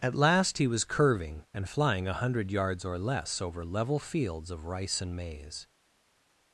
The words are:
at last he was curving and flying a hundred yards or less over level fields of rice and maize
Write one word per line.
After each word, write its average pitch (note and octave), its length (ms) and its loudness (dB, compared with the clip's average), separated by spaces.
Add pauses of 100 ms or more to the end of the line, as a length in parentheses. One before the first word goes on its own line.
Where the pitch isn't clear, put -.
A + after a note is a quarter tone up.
at B2+ 120 0
last E3+ 420 4
he D3 80 4
was A#2 180 2
curving F2 680 2
and G2 160 -4
flying G#2+ 400 2
a F#2+ 60 0
hundred A2+ 400 0
yards F#2+ 320 0
or F2+ 120 -2
less G2 440 -4
over F2 240 -6
level A2+ 340 -2
fields E2+ 500 -4
of D#2+ 160 -8
rice F#2 360 -4
and F2+ 160 -4
maize D#2 500 -10 (880)